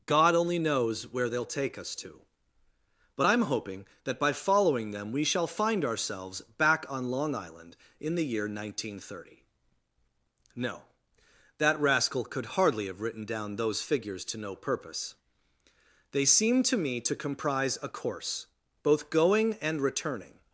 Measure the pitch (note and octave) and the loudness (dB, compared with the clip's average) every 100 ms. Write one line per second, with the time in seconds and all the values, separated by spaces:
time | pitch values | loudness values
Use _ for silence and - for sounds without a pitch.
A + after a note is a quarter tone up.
0 | - D3+ E3 E3+ E3+ F3 D#3 C#3 A#2 A2 | 4 6 6 6 4 2 2 2 2 0
1 | - B2 A#2+ A#2+ A2+ C#3 C#3 - - - | -4 -2 0 -2 -2 -2 -2 -4 -10 -10
2 | - - _ _ _ _ _ _ _ _ | -12 -16 _ _ _ _ _ _ _ _
3 | _ - F3 A#3+ E3+ B2 - F#2+ F#2+ _ | _ 2 4 4 2 0 -2 -12 -14 _
4 | - B2 C#3+ C#3 - G3+ F#3 B2+ G#2+ G2+ | -6 0 0 0 2 4 4 2 -2 -6
5 | G#2 C3 D3+ F#3 E3+ - G#3+ G#3+ C3+ A2 | -4 -2 0 0 -2 0 0 0 0 -2
6 | - G2 F#2+ F#2+ - - D#3 D#3 - C3+ | -4 -6 -8 -12 -14 2 4 4 0 -4
7 | B2 B2+ D3+ A#2+ F2 E2 E2+ - - _ | -2 -2 -2 -4 -8 -16 -20 -20 -20 _
8 | D3+ E3+ D3+ G#2+ G#2 G#2 G#2+ G2+ A2 G2+ | -4 -2 -2 -2 -2 -6 -8 -8 -8 -10
9 | - F2+ D#2 - _ _ _ _ _ _ | -12 -14 -14 -20 _ _ _ _ _ _
10 | _ _ _ _ _ A#2+ A#2+ E2+ - _ | _ _ _ _ _ -6 -6 -6 -16 _
11 | _ _ _ _ _ _ D3+ D3+ C#3+ C3 | _ _ _ _ _ _ 2 4 4 4
12 | - C3 A2+ C3+ A2+ - F#3 A2 G2 F#2 | 2 -2 -4 -6 -4 2 2 2 -6 -4
13 | A2+ A2 G#2+ A2+ G#2 G2+ A2+ G2+ - C#3 | -6 -6 -6 -6 -6 -2 -2 -2 -2 -2
14 | G#2 F#2 - A2 G#2 F#2+ - B2+ E2 D2+ | -2 -8 -8 -8 -8 -8 -4 -4 -4 -10
15 | - - _ _ _ _ _ _ _ _ | -12 -14 _ _ _ _ _ _ _ _
16 | _ C#3+ C#3 - A3 B3+ B3 A#3 D3 A#2+ | _ 0 4 4 4 2 2 0 0 -2
17 | - D3 C#3+ C#3 D3+ C3+ C3+ - C#3+ - | -4 -4 -4 -2 -2 0 -2 -2 -8 -4
18 | B2 F2 - - - _ _ _ B2 D3+ | -6 -4 -8 -10 -12 _ _ _ 2 2
19 | - D#3+ E3+ G#3+ A3 G#3+ D3+ D#3+ C#3 - | 2 4 4 4 2 0 -2 0 0 0
20 | D#3 A#2 D#2+ - _ | -4 -6 -10 -20 _